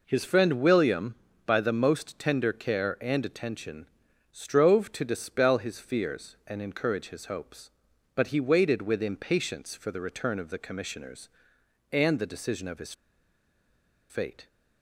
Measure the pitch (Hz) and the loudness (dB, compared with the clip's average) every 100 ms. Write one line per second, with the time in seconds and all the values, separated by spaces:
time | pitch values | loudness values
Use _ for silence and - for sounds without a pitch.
0 | _ 131 - 185 185 127 147 180 143 87 | _ -2 2 4 4 4 6 8 6 2
1 | 113 - _ _ - 110 110 117 131 156 | -4 -10 _ _ 2 2 4 2 2 2
2 | - - 156 139 117 - - 101 98 - | -4 -6 -2 0 0 -2 -2 0 -2 -4
3 | 120 139 107 - 117 110 - 78 - _ | -4 -2 -4 -8 -10 -10 -12 -14 -18 _
4 | _ _ _ - - 143 160 214 202 - | _ _ _ -20 0 6 8 6 2 -6
5 | 123 117 - - 127 127 113 - - 120 | -4 -4 -4 2 4 4 -2 -12 -4 -2
6 | 85 69 - _ - 104 101 - 123 95 | -2 -6 -14 _ -12 -10 -8 -6 -4 -4
7 | - 87 - 92 - - - _ _ _ | -6 -16 -10 -10 -10 -20 -20 _ _ _
8 | _ - 127 147 127 165 180 113 101 107 | _ -4 0 0 4 4 4 0 0 0
9 | 107 98 - 175 - 76 - - 110 92 | -2 -6 -2 -2 -2 -10 -12 -10 -8 -6
10 | 92 - 127 101 82 90 - 95 - 82 | -8 -6 -4 -4 -6 -10 -8 -10 -8 -12
11 | 65 64 - _ _ _ _ _ _ 143 | -14 -18 -20 _ _ _ _ _ _ 0
12 | 156 143 98 - - 98 92 85 80 - | 2 0 -4 -6 -6 -6 -6 -10 -12 -16
13 | _ _ _ _ _ _ _ _ _ _ | _ _ _ _ _ _ _ _ _ _
14 | _ - 80 - - _ _ _ | _ -6 -6 -10 -20 _ _ _